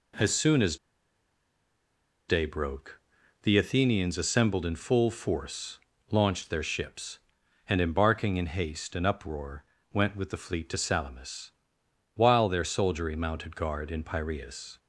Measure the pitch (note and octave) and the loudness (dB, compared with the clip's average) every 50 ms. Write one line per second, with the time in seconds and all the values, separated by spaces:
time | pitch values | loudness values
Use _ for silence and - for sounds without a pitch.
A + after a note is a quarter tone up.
0 | _ _ - - A2+ G2 - - - D#3 D#3 C3+ G#2+ F2 D#2+ - _ _ _ _ | _ _ 0 2 2 2 2 2 4 4 6 6 4 2 0 -4 _ _ _ _
1 | _ _ _ _ _ _ _ _ _ _ _ _ _ _ _ _ _ _ _ _ | _ _ _ _ _ _ _ _ _ _ _ _ _ _ _ _ _ _ _ _
2 | _ _ _ _ _ - F#2+ E2 D#2+ D2+ - D#2+ D2 C#2 C2+ C2+ _ - - _ | _ _ _ _ _ 0 2 2 2 0 -2 -4 -4 -4 -4 -8 _ -18 -20 _
3 | _ _ _ _ _ _ _ _ - A2 G2+ G2+ F#2+ - - C3 C3+ B2 A2+ G2 | _ _ _ _ _ _ _ _ 0 4 4 4 4 4 2 2 4 4 2 2
4 | F2+ F2+ E2 F2+ E2 - - B2 A#2 G#2+ F#2+ F#2 E2 E2+ D#2+ E2 - - B2+ A#2+ | 0 0 -2 -2 -4 2 2 4 4 4 2 0 -2 -2 -4 -4 -2 2 2 4
5 | A#2 A#2 - - - G#2+ F2 C#2+ C2+ - - - - - - - _ _ _ _ | 4 2 0 -4 -2 -2 -2 -2 -4 -10 -12 -12 -12 -12 -14 -18 _ _ _ _
6 | _ _ G2+ G#2+ G#2 G2+ F#2 - - - F2 D#2 D2 - - - D#2 C#2 _ - | _ _ 4 4 4 4 2 -2 -6 -4 -4 -4 -4 -4 -4 -4 -6 -8 _ -14
7 | - - - - _ _ _ _ _ _ _ _ _ - G#2+ F#2 F2+ E2+ D#2 F#2 | -14 -14 -14 -16 _ _ _ _ _ _ _ _ _ -2 0 2 2 2 4 4
8 | G#2 G#2+ A2 - - G#2 F#2 F2+ F2 E2 D#2+ F#2+ F2 D#2 D2+ - - - - F2+ | 4 4 4 2 0 -2 0 0 -2 -2 -2 -4 -4 -4 -6 -10 -12 -8 -6 0
9 | F2 G2 G2+ - - E2 D#2 D2 C#2+ C#2+ C#2 C#2+ _ _ _ _ _ _ - G2+ | 0 0 0 0 -6 -10 -8 -8 -8 -10 -12 -14 _ _ _ _ _ _ 0 0
10 | G2+ G2+ G2+ G2 F#2+ - - - - - F#2 E2+ E2 - - F#2 - - F#2+ E2 | 0 0 0 -6 -6 -6 -6 -10 -6 -4 -4 -4 -4 -4 -6 -6 -2 0 0 0
11 | D2 C#2+ C2 B1+ - - - - - - _ _ _ _ _ _ _ _ _ _ | -2 -4 -12 -14 -14 -14 -14 -14 -16 -18 _ _ _ _ _ _ _ _ _ _
12 | _ _ _ G#2+ A2+ A#2+ B2 A#2 A2+ G2 F2+ F2 E2 - - - G2+ F#2+ E2+ E2 | _ _ _ 4 4 6 6 6 4 2 2 0 0 -2 0 0 0 0 0 -2
13 | E2+ D#2+ D#2 D#2+ E2 D#2+ D#2+ D2+ - E2 E2 - E2 D#2 D2+ D2+ D2+ D2+ E2 D#2+ | -4 -4 -4 -2 -4 -4 -4 -6 -8 -12 -8 -6 -4 -4 -4 -4 -6 -6 -6 -6
14 | D#2 - - D#2+ D#2 D#2+ D#2 C#2 - - - - - - - _ _ | -6 -4 -4 -4 -4 -4 -6 -6 -8 -12 -14 -14 -16 -16 -18 _ _